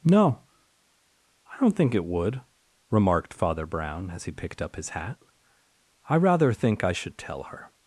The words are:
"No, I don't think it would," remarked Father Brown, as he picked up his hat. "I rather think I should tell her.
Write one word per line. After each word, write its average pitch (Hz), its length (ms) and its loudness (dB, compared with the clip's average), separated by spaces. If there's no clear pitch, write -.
"No, 180 360 6
I - 80 -18
don't 233 160 4
think 143 180 2
it 92 100 0
would," 87 380 -2
remarked 95 420 2
Father 80 320 -2
Brown, 80 460 -8
as 85 140 -12
he 90 80 -8
picked - 280 -12
up - 140 -8
his - 160 -12
hat. 92 300 -10
"I 147 60 2
rather 165 360 4
think 107 300 0
I 90 100 0
should - 240 -8
tell 69 280 -12
her. - 280 -18